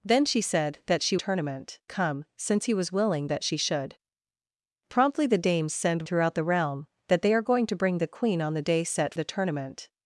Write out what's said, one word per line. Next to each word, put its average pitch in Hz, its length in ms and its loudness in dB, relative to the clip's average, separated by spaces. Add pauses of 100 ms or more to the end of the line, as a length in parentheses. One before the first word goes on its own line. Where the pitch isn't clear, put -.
Then 247 220 4
she 240 160 0
said 151 460 -2
that 175 160 2
she - 140 0
tournament 156 720 -4
come, 151 380 -4 (100)
since - 300 0
he 233 80 0
was 185 180 -2
willing 185 360 0
that 147 160 -2
she 156 140 -2
should. 143 380 -4 (960)
Promptly 285 360 2
the 233 120 4
dames 170 360 2
send 170 300 0
throughout 165 300 0
the 160 100 -2
realm 156 420 0 (220)
that 175 140 4
they 208 100 4
are 226 100 2
going 247 240 2
to 196 100 -4
bring 185 220 0
the 165 100 0
Queen 196 340 0
on 151 100 -2
the 156 100 -2
day 165 220 2
set 151 300 -2
the 160 120 -4
tournament. 143 640 -6 (160)